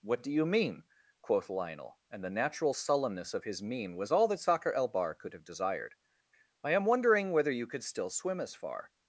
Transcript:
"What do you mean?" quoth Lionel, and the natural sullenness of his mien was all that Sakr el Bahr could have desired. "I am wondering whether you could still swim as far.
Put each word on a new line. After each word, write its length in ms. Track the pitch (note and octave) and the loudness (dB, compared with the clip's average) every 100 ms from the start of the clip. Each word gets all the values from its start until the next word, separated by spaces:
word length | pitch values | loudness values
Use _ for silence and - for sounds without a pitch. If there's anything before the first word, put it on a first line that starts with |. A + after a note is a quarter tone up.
"What 200 | G#2 A#2+ | 0 -2
do 80 | C#3 | 2
you 160 | D3 D#3+ | 2 4
mean?" 380 | G#3+ E3 F2 _ _ _ _ | 2 2 -4 _ _ _ _
quoth 260 | - G2+ - | 2 2 2
Lionel, 520 | F#2+ F2 D2+ B1+ - _ | -4 -4 -6 -12 -16 _
and 140 | G#2+ | -8
the 120 | F#2 | -4
natural 380 | G2+ C#3+ - D#3 | 0 -2 0 0
sullenness 640 | C3 - C#3+ C3 F#2 E2+ | 0 2 2 2 -4 -4
of 100 | G2+ | -6
his 180 | A2 F#2 | -4 -6
mien 360 | G#2 B2+ G2 F2 | -6 -6 -6 -6
was 120 | G2+ | 2
all 180 | E3+ A3 | 4 4
that 120 | D#3 | 2
Sakr 320 | - E3+ E3 | 2 2 2
el 160 | C3+ B2+ | 0 0
Bahr 260 | F#2+ E2+ | 0 -2
could 200 | D#2+ F#2 | -4 -12
have 100 | F2 | -14
desired. 500 | E2 E2 F#2+ F2 A1+ - _ _ _ _ _ _ | -14 -4 -2 -2 -8 -14 _ _ _ _ _ _
"I 60 | C#3+ | 0
am 140 | F#3 G3+ | 2 4
wondering 460 | B3 A#3+ G#3 G3 | 4 6 4 6
whether 200 | D#3+ D3 | 4 4
you 140 | B2 A#2+ | 0 -4
could 180 | C3+ | -6
still 240 | - - F#2 | -6 -4 -4
swim 320 | - F#3 F#3 | -4 -4 -4
as 140 | B2 | -6
far. 400 | - D2+ G#1+ - _ | -8 -8 -8 -12 _